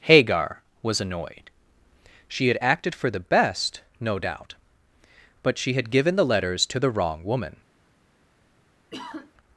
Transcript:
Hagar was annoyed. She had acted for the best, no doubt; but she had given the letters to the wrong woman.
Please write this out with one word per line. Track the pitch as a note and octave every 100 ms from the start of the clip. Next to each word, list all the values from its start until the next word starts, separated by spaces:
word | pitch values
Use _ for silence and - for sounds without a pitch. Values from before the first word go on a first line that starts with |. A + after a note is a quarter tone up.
Hagar | - D#3+ A2 F2 D2+ - _ _
was | A2+ G#2
annoyed. | F#2+ F2 D2+ - - _ _ _ _ _ - - _
She | - B2+
had | A2
acted | C3+ D#3 F3+
for | - C3
the | G2+
best, | - G3+ D3 - - - _ _
no | A2+ G2
doubt; | F2+ D2+ - - _ _ _ _ _ - _ _
but | C3 B2
she | -
had | C3 A2+
given | C3 D3+ F#3+
the | D3
letters | G#2 F#2 F2+ -
to | B2+
the | C3+
wrong | G#2+ E2+ D#2+
woman. | F2+ B2 E2 - _ _ _ _ _ _ _ _ _ _ _ _ _ C4 C4+ D4+ - _ _